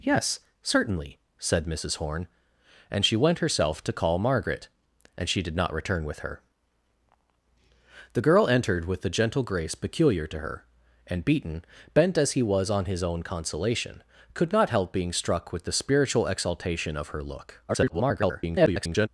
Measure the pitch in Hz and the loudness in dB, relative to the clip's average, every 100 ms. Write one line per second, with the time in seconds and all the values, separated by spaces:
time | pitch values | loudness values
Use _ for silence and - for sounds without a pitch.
0 | 269 285 - - _ _ - 269 220 90 | 2 0 0 -6 _ _ 0 0 0 -4
1 | 69 - _ _ - 90 80 78 80 - | -6 -16 _ _ 0 0 0 -6 -6 -4
2 | 78 80 87 _ _ _ _ - _ 101 | -4 -4 -8 _ _ _ _ -20 _ 0
3 | 98 110 156 175 160 - 78 78 - - | 2 4 4 2 0 2 0 0 -6 0
4 | 85 87 117 131 - 71 - _ _ _ | 0 2 2 0 0 -6 -8 _ _ _
5 | _ - 90 104 85 82 87 78 - 90 | _ -8 -2 -2 -2 -2 -2 -2 -2 -2
6 | 76 - - - _ _ _ _ _ _ | -2 -6 -10 -10 _ _ _ _ _ _
7 | _ _ _ _ _ _ _ _ _ - | _ _ _ _ _ _ _ _ _ -20
8 | - 127 147 185 - 123 117 87 82 92 | -4 0 4 6 6 2 2 -2 -2 -2
9 | 95 90 110 139 120 92 82 - 98 - | -2 0 0 0 -2 -4 -4 -6 -6 2
10 | 160 90 76 78 76 - _ _ _ _ | 2 2 -2 -6 -8 -10 _ _ _ _
11 | - 90 85 156 82 78 - - - - | -6 -4 0 0 -2 -8 -12 -20 2 4
12 | 180 170 143 139 113 95 95 101 90 90 | 4 2 2 2 2 2 2 0 0 -2
13 | 90 85 85 87 80 78 104 117 - - | -2 -4 -4 -6 -6 -4 -2 -2 -6 -12
14 | _ - - - 165 214 208 110 92 98 | _ -20 -16 -4 0 2 2 2 0 -2
15 | 87 - - 85 - - - - - 139 | -2 -2 0 -2 -2 -8 -4 -4 2 2
16 | 139 123 85 95 92 85 92 82 - 73 | 4 2 0 -2 -2 -2 -4 -4 -4 -6
17 | 73 78 71 67 - - - - 131 - | -6 -8 -8 -10 -14 -20 -6 0 2 2
18 | 131 - 95 - 82 82 160 - 85 85 | 0 2 0 0 -2 4 4 4 0 0
19 | 107 | 2